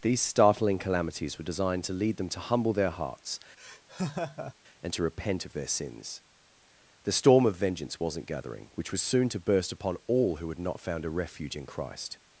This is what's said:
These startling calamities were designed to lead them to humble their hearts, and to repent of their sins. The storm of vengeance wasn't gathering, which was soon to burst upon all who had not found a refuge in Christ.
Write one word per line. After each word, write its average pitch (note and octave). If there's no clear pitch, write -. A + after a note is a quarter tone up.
These B2
startling G#2
calamities E2+
were D#2+
designed F2+
to G2
lead G#2
them F#2
to F#2+
humble A2+
their G2
hearts, D#2
and E2+
to F2
repent F2
of D2
their C#2
sins. A1+
The G2+
storm B2+
of G#2
vengeance F2
wasn't D#2+
gathering, B1
which -
was G2
soon B2+
to G#2+
burst F#2+
upon F#2
all A2+
who E2
had D#2+
not F2+
found E2
a D#2+
refuge D#2+
in C#2+
Christ. -